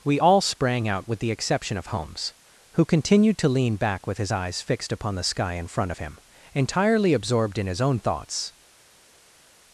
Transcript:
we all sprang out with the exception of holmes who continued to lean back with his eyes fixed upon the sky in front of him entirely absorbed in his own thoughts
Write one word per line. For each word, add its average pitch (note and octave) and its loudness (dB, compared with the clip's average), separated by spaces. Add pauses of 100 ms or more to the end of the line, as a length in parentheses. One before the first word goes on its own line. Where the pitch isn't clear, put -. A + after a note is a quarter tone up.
we C#3+ 2
all F3+ 6
sprang B2 0
out F#2+ -2
with A2+ -2
the A#2 -2
exception A#2 -2
of F2 -6
holmes E2 -6 (400)
who E3 4
continued G3+ 4
to D#3 2
lean B2+ 2
back G2 -2
with G2+ -4
his G2+ -2
eyes F#2 -4
fixed - -4
upon G2+ -4
the - -4
sky F#2 -4
in F2 -8
front G2 -2
of E2 -8
him D2+ -10 (340)
entirely G3 2
absorbed A2 0
in G2+ -2
his F#2 -4
own C3 2
thoughts - -6 (1200)